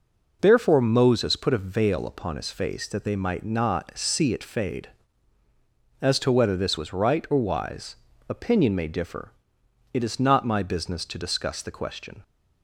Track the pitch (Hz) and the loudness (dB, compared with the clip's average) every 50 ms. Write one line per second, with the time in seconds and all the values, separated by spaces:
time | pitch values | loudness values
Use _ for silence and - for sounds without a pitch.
0 | _ _ _ _ _ _ _ _ - 190 226 240 - - 160 139 123 110 110 123 | _ _ _ _ _ _ _ _ 6 6 6 6 6 4 4 4 4 4 6 6
1 | 123 127 120 101 - 82 - - - 143 131 107 98 92 92 113 110 104 92 69 | 6 6 6 4 0 -4 -4 -2 0 0 0 0 -2 -4 -2 0 2 2 2 0
2 | 58 55 - - - 87 78 62 - - - - 98 64 50 - - - - 101 | -4 -8 -10 -8 -8 -6 -6 -6 -8 -10 -6 -4 -4 -4 -4 -8 -8 -6 -6 -6
3 | - 107 104 98 95 92 87 80 - 104 110 117 120 113 92 80 - - - - | -4 -4 -4 -2 -2 -2 -4 -4 -4 -4 -2 0 0 0 0 -2 -4 -8 -12 -8
4 | - - - - 165 127 90 - - - - 120 104 87 60 - - - - _ | -4 -4 0 0 2 0 0 -2 -6 -6 -4 -4 -4 -4 -6 -8 -10 -14 -20 _
5 | _ _ _ _ _ _ _ _ _ _ _ _ _ _ _ _ _ _ _ _ | _ _ _ _ _ _ _ _ _ _ _ _ _ _ _ _ _ _ _ _
6 | 139 135 135 - - 139 123 127 120 104 95 90 98 90 - 80 78 - - 92 | 0 0 0 2 2 2 4 4 4 4 2 0 0 -2 -2 -4 -6 -8 -2 0
7 | 101 117 147 165 - - 147 143 117 95 82 64 50 - - - - - - _ | 2 2 2 0 -2 -2 -2 0 0 0 -2 -4 -4 -6 -10 -12 -14 -16 -18 _
8 | _ _ _ _ _ - 120 - - - 240 220 156 110 98 92 82 80 80 90 | _ _ _ _ _ -12 -10 -10 -2 0 4 4 4 4 2 0 -2 -2 -4 -4
9 | 85 - - - - - _ _ _ _ _ _ _ _ _ _ _ _ - 127 | -6 -6 -8 -14 -14 -14 _ _ _ _ _ _ _ _ _ _ _ _ -4 -4
10 | 120 110 - - 127 135 139 131 - 120 110 104 98 92 98 85 - - 90 80 | -4 -2 -2 0 2 4 4 4 2 0 0 0 0 -2 -4 -4 -4 -6 -6 -8
11 | - - - - 85 - - - - - - - - 87 - - - - - - | -8 -10 -8 -10 -6 -6 -6 -4 -4 -6 -6 -6 -12 -12 -10 -8 -8 -8 -8 -12
12 | - - - - - _ _ _ _ _ _ _ | -14 -16 -18 -18 -20 _ _ _ _ _ _ _